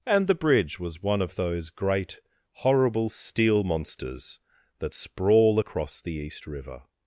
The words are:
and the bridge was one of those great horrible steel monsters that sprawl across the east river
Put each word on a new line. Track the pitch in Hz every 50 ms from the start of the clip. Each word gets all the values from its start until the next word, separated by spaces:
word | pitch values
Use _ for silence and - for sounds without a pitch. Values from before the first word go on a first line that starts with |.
| _
and | - 202 196 196
the | 180 185
bridge | - 151 156 139 117 90 76 - -
was | 90 85 80 82 98
one | 101 104 101
of | 95 87 -
those | - 90 87 85 87 82 80
great | _ - 98 95 95 98 92 - - - _ _ _ _ _ _ _
horrible | - - 131 139 135 131 123 110 113 113 110
steel | - - - - - - 113 110 107 104 98
monsters | 90 82 80 76 - - - 69 64 65 65 - - - _ _ _ _ _ _ _ _ _
that | 80 76 -
sprawl | - - - _ - 92 98 107 113 113 110 107
across | 107 104 - - 85 76 - - -
the | _ 87 82
east | 76 73 76 - - -
river | 80 73 69 65 67 64 62 - _ _ _ _